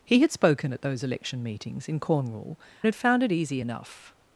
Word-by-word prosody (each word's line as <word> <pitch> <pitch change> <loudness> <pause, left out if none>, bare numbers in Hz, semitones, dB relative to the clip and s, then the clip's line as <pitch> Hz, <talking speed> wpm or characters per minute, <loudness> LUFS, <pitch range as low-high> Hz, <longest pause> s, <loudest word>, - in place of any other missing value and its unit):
He 245 +1 +6
had 320 0 +6
spoken 155 - +3
at 130 - -9
those 135 -3 -4
election 125 -1 -5
meetings 110 +3 -9
in 155 - -3
Cornwall, 145 -1 -2 0.3
had 220 - +4
found 245 +2 +4
it 255 - +2
easy 155 -6 -1
enough. 120 -2 -9
145 Hz, 195 wpm, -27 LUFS, 125-185 Hz, 0.3 s, He